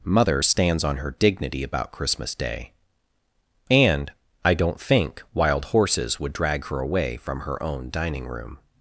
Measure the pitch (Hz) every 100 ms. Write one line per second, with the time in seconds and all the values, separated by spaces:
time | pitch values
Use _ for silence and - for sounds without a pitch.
0 | 85 104 104 69 71 - 90 82 76 69
1 | 69 - 104 92 67 65 67 67 - -
2 | 69 - 60 - 62 58 - _ _ _
3 | _ _ _ _ _ _ _ 127 123 73
4 | 71 _ _ _ 87 85 85 - - 131
5 | 80 - - - 78 69 - 113 98 -
6 | 58 - 71 - 78 73 - 69 67 92
7 | 67 60 - 67 67 67 78 69 64 80
8 | 82 69 64 58 58 73 _ _